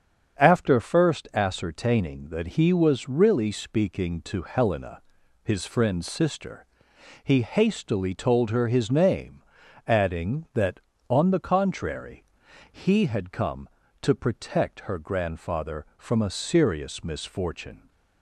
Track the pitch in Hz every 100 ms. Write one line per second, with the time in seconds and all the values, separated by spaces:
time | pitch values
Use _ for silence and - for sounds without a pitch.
0 | _ _ _ - 147 180 - 127 - 170
1 | 175 147 - 107 98 - 87 80 120 117
2 | 82 69 71 82 85 - 165 180 160 131
3 | - 135 214 170 107 101 - 110 104 -
4 | 90 85 - 95 - - 113 76 64 -
5 | _ _ _ _ - 101 - - 113 87
6 | 85 - 160 - - - _ _ _ _
7 | - - - 135 113 196 226 - - 104
8 | 92 95 - 120 117 117 117 123 107 143
9 | 185 92 67 69 _ _ - - - 113
10 | 95 87 87 143 165 120 95 - _ _
11 | _ 127 180 190 - 185 196 - 85 65
12 | 123 - _ _ _ - - - - 208
13 | 170 107 92 - 92 67 69 _ _ _
14 | - - 127 - - 175 - - - 92
15 | 78 95 85 80 - 82 78 78 - _
16 | - 113 101 - - 170 135 78 67 -
17 | 80 73 - - 90 - - 60 _ _
18 | _ _